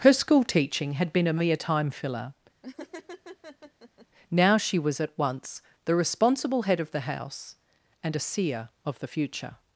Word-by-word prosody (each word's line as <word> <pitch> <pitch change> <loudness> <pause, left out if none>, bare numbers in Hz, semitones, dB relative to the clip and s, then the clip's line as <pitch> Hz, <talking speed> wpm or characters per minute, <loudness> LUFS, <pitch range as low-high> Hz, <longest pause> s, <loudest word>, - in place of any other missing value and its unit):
Her 270 +1 +10
school 275 +1 +5
teaching 150 - 0
had 165 +3 -2
been 175 -2 +3
a 165 - +2
mere 165 0 +2
time 155 -2 0
filler. 130 -1 -7 2.0
Now 185 +5 +7
she 200 -4 +1
was 150 -1 -2
at 155 0 -3
once 135 -3 -4 0.2
the 165 - +1
responsible 245 - +2
head 190 -5 +1
of 155 -2 -5
the 150 - -3
house - - -8 0.4
and 160 -1 -4
a - - -1
seer 130 - -3 0.2
of 145 -5 -6
the - - -9
future. 150 -3 -6
160 Hz, 160 wpm, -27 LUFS, 145-185 Hz, 2.0 s, Her